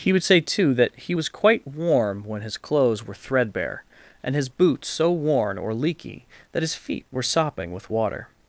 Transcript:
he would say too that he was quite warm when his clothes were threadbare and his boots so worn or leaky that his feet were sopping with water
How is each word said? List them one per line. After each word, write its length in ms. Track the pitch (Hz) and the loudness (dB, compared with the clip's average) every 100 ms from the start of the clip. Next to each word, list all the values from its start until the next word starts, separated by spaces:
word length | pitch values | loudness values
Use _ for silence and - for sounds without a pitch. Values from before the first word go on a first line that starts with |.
he 120 | - | 4
would 100 | 185 | 2
say 160 | - 185 | 6 4
too 340 | 156 - 165 | 4 2 2
that 200 | 123 120 | 4 2
he 180 | - - | 0 -4
was 160 | 170 156 | -4 -4
quite 320 | - 208 226 139 | 2 4 4 -2
warm 560 | 147 170 139 107 101 107 | -6 2 2 2 -4 -8
when 140 | 107 | -8
his 160 | 107 - | -8 -12
clothes 500 | - 147 127 107 107 | -2 2 2 2 -6
were 80 | |
threadbare 680 | 98 - 131 113 92 71 50 - _ - _ | -14 -2 0 0 -2 -6 -8 -16 _ -20 _
and 100 | - | -4
his 140 | 143 127 | -2 -2
boots 400 | - 185 135 - | 2 2 2 -6
so 240 | - 170 | 0 0
worn 460 | 175 151 139 104 98 | 2 2 2 0 -2
or 160 | 95 | -4
leaky 500 | 113 151 - - - _ - _ | -2 -2 -4 -12 -16 _ -20 _
that 80 | 170 | -4
his 120 | 160 | -4
feet 300 | - - - - | -6 -8 -8 -6
were 100 | 131 | -6
sopping 500 | 123 165 156 - 87 | -2 0 0 -4 -8
with 180 | 92 - | -10 -4
water 400 | 110 107 - - _ | -2 -2 -4 -12 _